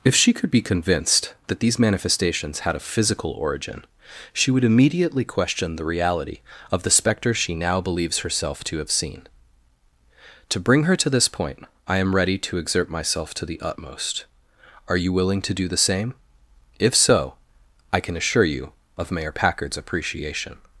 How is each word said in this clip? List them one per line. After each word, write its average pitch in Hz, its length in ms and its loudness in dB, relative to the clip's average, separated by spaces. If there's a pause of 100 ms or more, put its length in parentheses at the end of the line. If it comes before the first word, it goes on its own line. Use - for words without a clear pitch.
If 135 120 4
she - 180 6
could - 160 -2
be 117 140 4
convinced - 720 0 (120)
that - 120 -4
these 113 180 0
manifestations 92 840 0
had 82 140 -2
a 73 100 -8
physical - 460 -2
origin, - 540 -6 (480)
she - 160 0
would 127 140 4
immediately 135 600 4
question 87 520 -2
the 80 100 -6
reality 85 540 -2 (320)
of 92 100 0
the - 80 -2
specter - 460 2
she - 180 -2
now 87 280 0
believes 87 380 -2
herself - 460 -6
to 80 140 -4
have 76 100 -6
seen. - 320 -4 (1300)
To - 100 -2
bring 127 240 4
her 185 140 4
to - 120 0
this 131 180 4
point 76 320 -6 (280)
I 95 100 2
am 95 180 2
ready 95 240 4
to - 180 -6
exert 85 320 0
myself 82 460 -4
to - 100 -6
the 80 160 -8
utmost. - 640 -8 (600)
Are 90 100 0
you 90 160 0
willing 92 300 0
to - 100 -4
do 92 140 -2
the 87 100 -4
same? 101 380 0 (640)
If - 160 4
so, 80 400 4 (580)
I 92 60 2
can 87 180 -6
assure 104 280 2
you 69 260 -4 (260)
of 87 140 -6
Mayor 80 200 -4
Packard's - 460 0
appreciation." - 840 -6 (200)